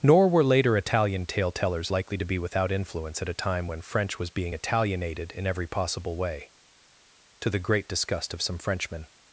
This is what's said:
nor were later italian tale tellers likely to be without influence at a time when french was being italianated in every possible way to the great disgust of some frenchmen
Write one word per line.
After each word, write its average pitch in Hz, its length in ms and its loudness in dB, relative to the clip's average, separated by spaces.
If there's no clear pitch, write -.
nor 180 260 8
were 170 140 6
later 131 340 6
italian 98 500 2
tale 92 240 0
tellers 87 400 -2
likely 95 280 -2
to 90 80 -2
be 92 140 -2
without 92 320 0
influence 85 500 -4
at 85 60 -4
a 90 60 -4
time 90 340 -2
when 82 160 -6
french 101 380 -2
was 90 100 -4
being 87 260 -4
italianated 90 840 -2
in 95 120 -6
every 90 220 -2
possible 87 480 -4
way 85 340 -6
to 110 100 0
the 98 80 0
great 98 300 0
disgust - 440 -4
of 87 80 -8
some 90 160 -4
frenchmen 87 500 -6